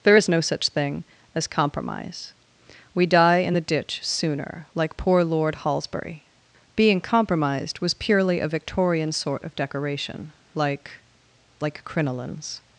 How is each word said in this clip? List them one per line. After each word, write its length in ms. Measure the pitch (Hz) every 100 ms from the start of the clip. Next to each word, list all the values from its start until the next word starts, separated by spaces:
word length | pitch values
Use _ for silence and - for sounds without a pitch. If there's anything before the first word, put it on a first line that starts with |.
There 140 | 208
is 140 | 208 185
no 120 | 165
such 280 | - 147 -
thing 340 | - 143 156 - _ _
as 140 | 160 -
compromise. 840 | - 147 - - 50 - - - _ _ _ - - _
We 100 | 180
die 340 | 175 175 170 175
in 180 | 180
the 80 | 175
ditch 380 | 160 147 - -
sooner, 640 | - - 165 143 - 170 156
like 220 | 165 160 -
poor 260 | 190 180
Lord 360 | 170 160 156 151
Halsbury. 600 | 151 143 - - - 156 _ _ _ _ _
Being 240 | - 220 185
compromised 800 | - 233 220 170 143 139 - -
was 160 | 175
purely 460 | - - 196 185 175
a 80 | 156
Victorian 640 | 160 - - 180 170 156
sort 320 | 156 - 135
of 100 | 165
decoration 760 | - 139 139 143 143 - - 156 _ _
like 380 | 156 147 139 - - _ _ _ _ _ _
like 240 | 151 -
crinolines. 760 | - 170 147 127 127 156 - - _